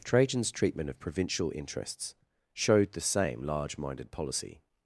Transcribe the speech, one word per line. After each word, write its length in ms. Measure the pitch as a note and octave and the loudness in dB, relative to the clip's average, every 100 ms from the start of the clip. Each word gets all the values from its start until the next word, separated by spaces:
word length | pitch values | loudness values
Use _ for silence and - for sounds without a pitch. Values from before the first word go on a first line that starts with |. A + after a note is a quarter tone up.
Trajan's 480 | - B2 C3 B2+ A2 | 4 4 6 2 -2
treatment 380 | - G2 - D2 | 2 0 2 -6
of 100 | C2 | -6
provincial 520 | F2+ E2 F#2 - E2 | -4 -2 0 0 -2
interests 600 | D2+ C#2+ - - - - _ _ _ _ | -4 -8 -8 -8 -10 -12 _ _ _ _
showed 380 | - - G#2+ G2+ | -4 6 6 6
the 100 | E2 | 0
same 420 | - G2+ E2+ A#1 | -2 0 0 -2
large 340 | C#2+ D2+ D2 - | -4 -2 -4 -6
minded 340 | C#2+ B1+ B1+ | -6 -8 -10
policy. 500 | - D2 - - D#2 _ _ | -8 -4 -4 -8 -16 _ _